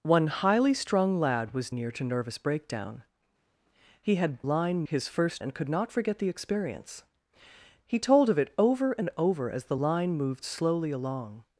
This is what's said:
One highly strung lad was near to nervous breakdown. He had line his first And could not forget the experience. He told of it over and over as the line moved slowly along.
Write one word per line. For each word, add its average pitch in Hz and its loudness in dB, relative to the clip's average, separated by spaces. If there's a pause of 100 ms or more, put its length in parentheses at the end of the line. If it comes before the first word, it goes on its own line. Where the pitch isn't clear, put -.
One 160 6
highly 226 4
strung 190 2
lad 120 0
was 127 -4
near 117 -4
to 131 -6
nervous 123 -4
breakdown. 123 -6 (960)
He 208 0
had 165 -2
line 165 0
his 147 -2
first - -2
And 131 -8
could 147 -4
not 180 -2
forget 220 -4
the 196 0
experience. 180 -6 (800)
He - -4
told 262 6
of 165 4
it 139 0
over 262 4
and 185 -2
over 160 0
as 127 -6
the 143 -2
line 165 0
moved 135 -4
slowly 165 -2
along. 127 -6 (160)